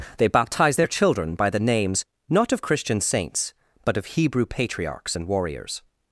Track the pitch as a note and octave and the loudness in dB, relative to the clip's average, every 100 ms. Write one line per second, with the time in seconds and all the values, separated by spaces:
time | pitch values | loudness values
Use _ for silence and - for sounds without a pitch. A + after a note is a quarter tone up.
0 | - - A2 B2 A#2 - D#3 C3 E3 - | -18 0 4 4 2 2 2 4 0 2
1 | G3+ G#2+ D#2+ E2+ G2+ G#2 A#2 A2+ G2 F#2+ | 2 2 -2 0 0 2 2 2 0 -2
2 | - _ - F3 A#3 B3 - D3 - G#2+ | -6 _ 0 0 2 -2 0 -2 0 -2
3 | - A#2 D#2 - - _ _ _ - G#2+ | 0 -2 -2 -6 -8 _ _ _ -2 -2
4 | - - D#3 B2 A#2 - A#2+ - D#2+ C2 | -2 0 2 2 -2 -2 -4 -4 -6 -8
5 | - E2+ E2+ G2 F2 C2 G1+ - _ _ | -8 -6 -2 -2 -2 -6 -10 -14 _ _
6 | _ | _